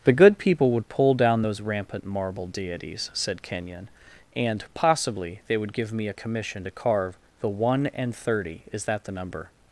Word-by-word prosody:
"The 135 - +8
good 200 +9 +10
people 155 -9 +4
would 115 -2 -1
pull 135 0 +5
down 115 -3 +4
those 105 -1 -2
rampant 105 -2 -5
marble 95 -2 -5
deities," 90 -3 -7
said - - -2
Kenyon, 90 +1 -9 0.4
"and, 110 -4 -1
possibly, 105 - +1
they 110 - +3
would 105 -1 -5
give 115 -2 -3
me 110 -1 -3
a 100 - -4
commission 110 -3 -6
to 95 - -7
carve 95 -2 -1 0.2
the - - -1
one 125 +7 +1
and 125 -4 -4
thirty 100 -8 -3
(is 105 -1 -5
that 105 -2 -3
the 100 - -9
number?) 90 -1 -9
105 Hz, 185 wpm, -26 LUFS, 95-120 Hz, 0.4 s, good